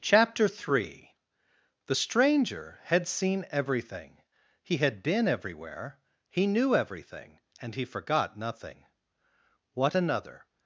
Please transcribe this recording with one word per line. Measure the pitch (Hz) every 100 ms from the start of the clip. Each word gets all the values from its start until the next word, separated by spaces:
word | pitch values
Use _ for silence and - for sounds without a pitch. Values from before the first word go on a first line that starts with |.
CHAPTER | - 208 226 - 208
three | - - 135 87 73 - _ _ _ _ _ _ _
The | -
Stranger | 135 - 220 277 294 240 87 78 -
had | - 175 175
seen | - 190 190 -
everything, | 147 135 123 113 92 73 - _ _ _ _
he | _ 160
had | 143 101
been | 139 208 214
everywhere, | 120 98 80 80 73 123 - _ _ _
he | 175 202
knew | 208 269 196
everything, | 107 90 - 80 - 76 _ _
and | 117
he | 110
forgot | 123 101 90 151 101 107
nothing. | 117 - 82 - _ _ _ _ _ _ _ _ _
What | - 135
another | 185 175 117 - 62 _ _